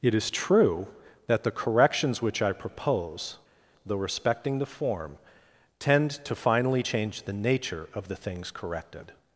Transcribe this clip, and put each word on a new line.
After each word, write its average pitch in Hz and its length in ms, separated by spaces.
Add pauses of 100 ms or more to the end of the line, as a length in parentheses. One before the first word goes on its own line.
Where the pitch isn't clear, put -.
It 120 140
is - 160
true 101 560 (400)
that 113 160
the 113 80
corrections 123 680
which 110 200
I 101 120
propose, - 840 (460)
though 101 120
respecting 117 640
the 139 60
form, 85 520 (640)
tend 143 300 (140)
to 113 120
finally 123 480
change 107 400
the 98 100
nature 101 600
of 95 140
the 95 80
things 90 360
corrected. - 600 (220)